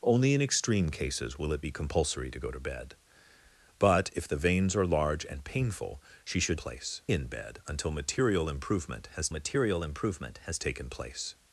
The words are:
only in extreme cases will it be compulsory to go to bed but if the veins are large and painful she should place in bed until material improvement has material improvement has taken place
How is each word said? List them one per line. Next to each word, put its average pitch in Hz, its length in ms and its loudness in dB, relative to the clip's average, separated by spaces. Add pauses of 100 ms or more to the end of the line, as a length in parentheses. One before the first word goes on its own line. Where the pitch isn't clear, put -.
only 127 300 6
in 139 80 4
extreme 104 480 4
cases 65 480 -4
will 76 160 0
it 71 80 -2
be 73 120 -4
compulsory 71 600 0
to 69 80 -12
go - 120 -4
to 71 80 -10
bed 65 360 -8 (840)
but 95 340 6
if - 140 -4
the 78 100 0
veins 90 380 4
are 98 100 4
large 78 400 2
and 69 180 -10
painful 107 580 -4 (240)
she - 140 -2
should 85 220 0
place - 540 -8
in 73 160 0
bed 57 400 -10
until 76 240 -2
material 80 580 2
improvement 71 680 -4
has 82 140 -4
material 90 540 0
improvement 76 640 -4
has 82 140 -6
taken 65 320 -4
place - 460 -10 (180)